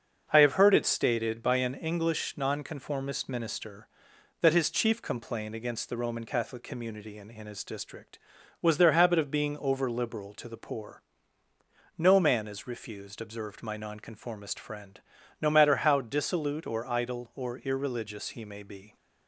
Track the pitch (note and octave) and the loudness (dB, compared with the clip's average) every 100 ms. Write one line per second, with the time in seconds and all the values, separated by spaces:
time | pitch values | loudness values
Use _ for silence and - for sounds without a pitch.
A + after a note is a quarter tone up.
0 | _ _ _ D3+ D3 D#3+ G3+ F3+ - - | _ _ _ 6 6 8 6 6 2 0
1 | C3 A#2 A2+ A2+ B2+ B2+ B2+ C3 E3 E3+ | 2 2 0 0 0 2 0 -4 -4 0
2 | E3 D#3 - - C3+ D3 C#3+ D3 - C#3 | 0 -2 -6 -4 -2 -2 -4 -10 -4 -4
3 | C3+ - - B2+ A2+ - G#2+ G2+ - _ | -4 -6 -4 -4 -4 -8 -10 -14 -20 _
4 | _ - _ _ E3 E3 D3+ - A3 A3 | _ -20 _ _ 4 4 0 0 2 0
5 | - B2+ - A2+ G#2+ A2+ A#2+ A#2 - A#2+ | -2 -6 -4 -6 -6 -6 -6 -6 -6 -4
6 | A#2+ A#2 A2+ B2+ A2+ B2 - B2 A#2 G#2+ | -2 -4 -2 -4 -2 -10 -10 -8 -8 -8
7 | G#2 G#2 G#2 G#2+ G#2+ G#2 - G#2+ - G#2 | -12 -12 -14 -12 -12 -10 -8 -10 -10 -14
8 | - - _ - - _ E3 D3 E3+ D#3 | -18 -20 _ -20 -20 _ 0 6 6 8
9 | F3 E3 C#3 D3 D3 D3 C#3 C3+ C3 A#2 | 6 4 0 -2 -2 -2 -2 0 -2 -2
10 | A#2+ A2 G2 - A#2+ A2+ - A#2 G#2+ - | -4 -4 -10 -12 -12 -12 -8 -8 -8 -16
11 | _ _ _ _ _ _ _ _ _ - | _ _ _ _ _ _ _ _ _ 2
12 | E3+ F#3+ E3 A#2+ G#2+ G2+ - A#2 - G2+ | 6 6 6 2 0 -10 -8 -10 -8 -10
13 | G2 - G#2+ A2+ G#2+ - A2+ G#2+ G#2+ G#2+ | -12 -10 -8 -6 -8 -6 -6 -6 -6 -8
14 | - G#2+ - G#2+ G2+ - - G#2+ G2+ G2 | -12 -10 -8 -8 -8 -10 -8 -12 -12 -20
15 | _ - - _ D3+ D#3 D3 B2+ D3+ C#3+ | _ -20 -20 _ 4 6 6 6 4 2
16 | A#2+ C#3+ - F3 D3 D3+ C3+ A2+ A#2+ A#2+ | 0 -4 -2 -2 -2 -4 -4 -4 -2 -2
17 | A#2+ B2 B2 - B2 A#2+ C3+ C3+ C#3 A#2+ | -2 -6 -8 -6 -6 -4 -2 -2 0 -2
18 | G#2 G#2 - A#2+ G#2+ G#2 G2+ G2 G#2 _ | -6 -8 -10 -10 -10 -12 -12 -14 -16 _
19 | _ _ | _ _